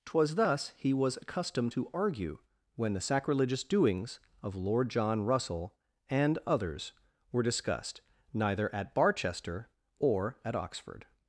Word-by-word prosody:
'Twas 155 -1 +3
thus 175 -11 +3
he 135 -1 +1
was 135 -1 +2
accustomed 175 -10 -2
to 125 0 -3
argue, 160 - -2 0.4
when 110 -3 0
the 95 - -3
sacrilegious 135 -1 +2
doings 120 - +2 0.2
of 100 -2 -6
Lord 110 +6 +1
John 110 -2 +1
Russell 90 -8 0 0.3
and 145 +4 +3
others 90 - -1 0.4
were 120 - +3
discussed 120 0 -1 0.3
neither 105 -1 0
at 100 -1 -5
Barchester - - +1 0.3
or - - +1
at - - -3
Oxford. - - -7
125 Hz, 135 wpm, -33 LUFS, 105-140 Hz, 0.4 s, Twas